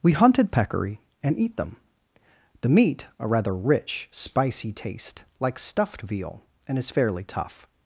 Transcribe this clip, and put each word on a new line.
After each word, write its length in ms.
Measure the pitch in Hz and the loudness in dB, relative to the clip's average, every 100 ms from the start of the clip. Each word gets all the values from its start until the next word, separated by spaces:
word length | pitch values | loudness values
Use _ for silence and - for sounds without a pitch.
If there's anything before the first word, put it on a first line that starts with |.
We 100 | 175 | 4
hunted 380 | 156 247 254 214 | 6 6 6 2
peccary 480 | 123 101 92 95 104 _ _ | 2 0 -2 -4 -8 _ _
and 140 | 139 151 | -2 0
eat 200 | 113 - | -2 -4
them. 200 | 80 - _ _ _ _ _ _ _ _ | -8 -10 _ _ _ _ _ _ _ _
The 60 | 120 | 4
meat 380 | 170 220 - - _ | 4 4 0 -14 _
a 80 | 113 | 0
rather 280 | 113 101 | 0 0
rich, 560 | 92 113 139 - - - | -2 2 0 0 -10 -10
spicy 600 | - - 127 135 - 113 | -8 -2 0 0 -2 -6
taste, 540 | 104 107 - - - - _ | -8 -10 -8 -10 -12 -20 _
like 180 | 131 - | -4 -2
stuffed 440 | - - 208 - | -4 -2 -2 -4
veal, 400 | 98 101 85 82 _ _ - | -8 -6 -6 -12 _ _ -6
and 100 | 135 | -4
is 120 | 127 | -2
fairly 340 | - 117 90 | 0 0 -2
tough. 420 | 95 - 69 - - _ | -6 -6 -8 -12 -20 _